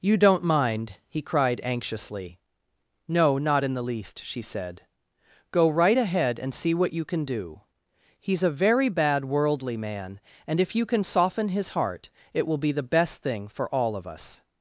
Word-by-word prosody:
"You 210 +3 +4
don't 195 -3 +6
mind?" 115 - +1
he 155 - -5
cried 135 -5 +1
anxiously. 105 -7 -6 0.7
"No, 165 -4 +4
not 145 0 +2
in 135 -1 -1
the 125 - -3
least," 115 -6 -7
she - - -6
said. 90 -2 -9 0.7
"Go 165 -2 +5
right 170 +10 +5
ahead 180 - +1
and 130 +1 -5
see 165 +4 -1
what 180 -1 +1
you 165 0 -2
can 160 -1 -3
do. 105 - -7 0.6
He's 190 -2 -2
a 180 - +4
very 225 - +4
bad, 145 -6 +2
worldly 135 -4 0
man; 100 -2 -8 0.3
and 160 +4 +1
if 185 +4 0
you 230 +1 +2
can 230 -3 +1
soften 185 +4 +1
his 195 0 -2
heart, - - -3 0.2
it - - 0
will 155 -2 0
be 150 0 0
the 145 0 -2
best 165 +6 +1
thing 110 -7 -4
for 110 - -6
all 115 -5 0
of 90 -2 -10
us." 80 -3 -14
145 Hz, 185 wpm, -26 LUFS, 120-175 Hz, 0.7 s, don't